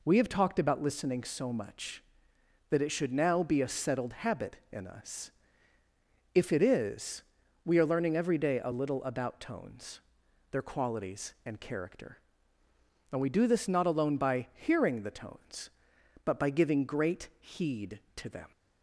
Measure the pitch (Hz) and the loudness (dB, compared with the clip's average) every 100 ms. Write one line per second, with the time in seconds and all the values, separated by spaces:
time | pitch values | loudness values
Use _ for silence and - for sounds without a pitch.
0 | - 208 233 190 185 - 147 143 147 - | 6 6 6 2 2 2 2 2 -2 -2
1 | 143 127 110 - 127 117 98 - - - | -4 -4 -6 -6 -4 -4 -6 -12 -12 -12
2 | _ _ _ _ _ _ _ 147 147 - | _ _ _ _ _ _ _ 0 0 -2
3 | 143 131 170 175 160 147 127 - - 131 | 0 2 4 4 4 2 2 -2 -2 -2
4 | 123 - 226 165 101 - _ 107 92 90 | -2 -4 -2 -2 -4 -10 _ -12 -10 -14
5 | - - - _ _ _ _ _ _ _ | -14 -12 -14 _ _ _ _ _ _ _
6 | _ _ _ 180 - 151 226 214 104 113 | _ _ _ 2 4 4 4 4 0 -6
7 | - - _ _ _ _ - 170 156 170 | -10 -12 _ _ _ _ 2 4 4 4
8 | 170 160 175 160 147 127 123 123 139 135 | 2 0 2 2 2 0 -2 -2 -2 -2
9 | 131 123 123 - - 98 95 107 - - | -4 -4 -6 -6 -12 -12 -14 -16 -16 -16
10 | _ _ _ _ _ 135 - 151 123 113 | _ _ _ _ _ -6 -4 -2 -2 -2
11 | 95 98 - - - 107 - 107 90 - | -6 -8 -12 -12 -12 -12 -8 -8 -8 -12
12 | - - _ _ _ _ _ _ _ _ | -18 -18 _ _ _ _ _ _ _ _
13 | _ 131 139 165 240 233 - 180 175 156 | _ -2 0 2 4 2 2 2 2 2
14 | 151 143 135 127 120 - - 330 214 117 | 2 2 2 0 -4 -8 0 4 4 0
15 | 104 - 107 - _ - - _ _ _ | -6 -10 -14 -16 _ -14 -14 _ _ _
16 | _ - - 131 143 139 156 147 127 147 | _ -6 -2 0 0 4 4 4 2 0
17 | 160 180 - _ - - 165 117 98 101 | 0 0 -10 _ -20 -6 -4 -4 -8 -10
18 | _ - 117 95 80 _ _ _ | _ -14 -12 -12 -16 _ _ _